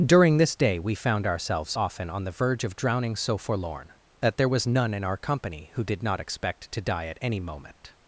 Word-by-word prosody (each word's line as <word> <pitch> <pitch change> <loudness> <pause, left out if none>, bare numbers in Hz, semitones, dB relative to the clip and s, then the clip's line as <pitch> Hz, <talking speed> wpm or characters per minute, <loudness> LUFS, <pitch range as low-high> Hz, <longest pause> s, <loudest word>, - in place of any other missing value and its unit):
During 175 -3 +9
this 165 -1 +5
day 90 -4 +3
we 110 +5 -2
found 105 -2 0
ourselves 85 -4 -2
often 90 - -2
on 95 +4 -5
the 95 - -5
verge 125 +6 0
of 95 -6 -4
drowning 120 -3 0
so 110 0 0
forlorn 95 -6 -5 0.3
that - - +2
there 135 -2 +4
was 130 -3 +2
none 120 -3 +2
in 100 - -4
our 95 0 -2
company 85 - -5
who - - -2
did - - -4
not - - -1
expect - - -6
to - - -4
die 85 -1 -3
at 80 - -9
any 115 -6 -2
moment. 75 -5 -13
105 Hz, 225 wpm, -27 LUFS, 90-125 Hz, 0.3 s, During